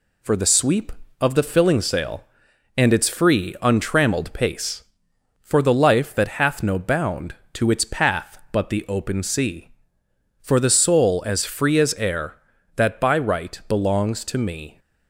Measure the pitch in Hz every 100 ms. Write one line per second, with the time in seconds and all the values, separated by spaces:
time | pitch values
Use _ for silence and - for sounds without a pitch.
0 | _ _ - 104 92 - 127 196 - -
1 | - _ 131 139 143 165 180 135 - 87
2 | 64 57 _ _ _ _ _ - 123 113
3 | - - 175 123 90 - 120 117 - 156
4 | 139 85 82 - 98 - - - _ _
5 | _ _ _ _ _ 147 139 123 151 113
6 | - - 104 - 143 - 104 95 90 147
7 | 135 76 85 - _ - 113 110 - -
8 | 151 92 - - - 110 95 104 - 98
9 | - 98 95 - 123 85 - _ _ _
10 | _ _ _ _ - 131 127 - - 170
11 | 110 90 101 95 - - 143 151 151 -
12 | 107 85 76 - _ _ _ - 113 -
13 | 127 156 120 87 87 - - 104 98 101
14 | 104 113 - 131 107 82 78 _ _ _